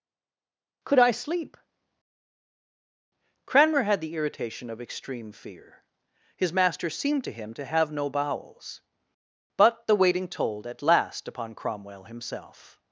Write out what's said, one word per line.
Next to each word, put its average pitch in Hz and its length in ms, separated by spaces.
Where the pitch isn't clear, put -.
'Could 269 140
I 247 120
sleep?' - 460
Cranmer 302 380
had 196 180
the 160 140
irritation 139 540
of 113 120
extreme 120 500
fear. - 520
His 170 180
master 180 360
seemed 285 360
to 135 60
him 110 220
to 139 120
have 151 260
no 147 180
bowels. 131 720
But 226 320
the 214 80
waiting 185 320
told 110 400
at 120 160
last 143 460
upon 113 260
Cromwell 101 500
himself. - 760